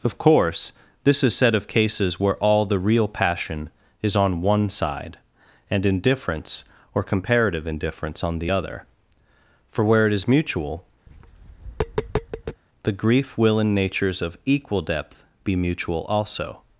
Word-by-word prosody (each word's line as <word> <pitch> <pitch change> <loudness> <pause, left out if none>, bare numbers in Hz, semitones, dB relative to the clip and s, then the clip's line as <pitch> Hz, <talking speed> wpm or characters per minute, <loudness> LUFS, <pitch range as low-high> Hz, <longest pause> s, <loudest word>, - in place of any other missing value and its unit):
Of 120 -5 -2
course 155 - +4 0.3
this 140 +1 +4
is 125 -6 +5
said 120 -4 +5
of 105 - -2
cases 105 -5 +1
where 100 0 +2
all 105 0 +3
the 100 -1 0
real 110 +3 +3
passion 85 -6 -2 0.3
is 105 -1 +1
on 95 -4 +2
one 105 +2 +2
side, 80 -7 -3 0.5
and 100 -1 0
indifference 95 -3 0 0.3
or - - 0
comparative 100 -4 +1
indifference 80 0 -6
on 85 -1 -2
the 85 +2 -3
other; 95 -5 -3 0.8
for 110 - -1
where 110 0 +5
it 105 - +1
is 100 -2 -1
mutual, 125 - 0 2.0
the 110 - 0
grief 115 +7 +1
will 110 -1 +4
in 105 -1 +2
natures 95 -1 0
of 85 0 -5
equal 135 -8 0
depth 80 - -6 0.2
be 100 - 0
mutual 90 -2 -2
also. 105 0 -3
100 Hz, 145 wpm, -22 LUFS, 90-110 Hz, 2.0 s, is